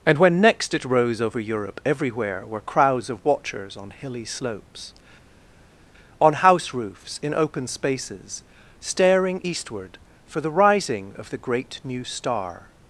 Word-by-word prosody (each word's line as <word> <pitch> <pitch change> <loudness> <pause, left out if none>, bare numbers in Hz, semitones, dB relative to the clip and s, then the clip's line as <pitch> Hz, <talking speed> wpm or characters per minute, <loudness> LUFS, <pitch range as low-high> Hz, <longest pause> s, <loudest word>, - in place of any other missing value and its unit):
And 155 -2 +6
when 180 +2 +6
next 225 -3 +5
it 155 -3 -2
rose 120 -3 +1
over 115 +2 -2
Europe 105 -2 -6
everywhere 120 -11 -2
were 110 -1 -8
crowds 130 +3 +2
of 125 +1 -9
watchers 100 -9 -2
on 100 0 -15
hilly 125 0 -11
slopes, 110 - -9 1.3
on 155 0 +8
house 180 +1 +5
roofs, 115 -6 -8
in 150 - -3
open 150 -5 -2
spaces, 125 -8 -5 0.4
staring 185 0 +3
eastward 110 - -7 0.3
for 155 - -6
the 160 +1 -4
rising 180 - +3
of 110 0 -14
the - - -7
great 125 +1 -5
new 125 -2 -8
star. - - -6
130 Hz, 145 wpm, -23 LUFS, 110-160 Hz, 1.3 s, on